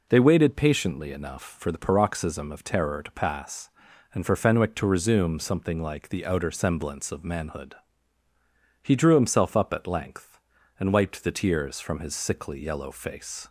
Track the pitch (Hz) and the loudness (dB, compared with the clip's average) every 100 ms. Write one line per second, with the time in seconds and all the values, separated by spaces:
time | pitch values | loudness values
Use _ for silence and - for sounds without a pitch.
0 | _ 123 131 165 147 - 147 139 95 69 | _ 6 8 8 4 4 2 2 -2 -4
1 | 73 69 69 67 - - - 80 - 98 | -8 -10 -10 -12 -16 -6 -6 -4 0 2
2 | 104 - 87 78 73 73 - 98 76 73 | 2 0 -6 -6 -10 -12 -4 -2 -2 -4
3 | - - 85 73 73 - - _ - - | -10 -6 -4 -4 -10 -16 -16 _ -20 -20
4 | _ - 87 95 120 113 110 - 104 92 | _ -6 -2 2 4 4 2 0 0 2
5 | 90 110 85 78 - 90 - 82 78 73 | 2 2 2 -2 -4 -4 -4 -6 -6 -8
6 | - 92 - 92 82 - 98 82 71 69 | -8 -8 -2 -2 -2 -2 -2 0 -4 -8
7 | - 73 82 85 78 - 69 - _ _ | -10 -10 -6 -6 -6 -12 -16 -20 _ _
8 | _ _ _ _ _ _ _ _ - 131 | _ _ _ _ _ _ _ _ 0 4
9 | 165 156 120 117 90 110 98 78 - 87 | 6 6 6 4 4 2 0 -4 -4 -6
10 | 71 - - _ _ _ _ _ 95 101 | -6 -18 -20 _ _ _ _ _ 2 4
11 | 98 - 90 - 98 80 69 - - 80 | 2 -2 -6 0 0 0 -2 -8 -8 -6
12 | 76 - - - - 69 76 73 69 - | -6 -6 -4 -4 -6 -8 -6 -6 -8 -10
13 | - - - - - | -12 -12 -14 -16 -14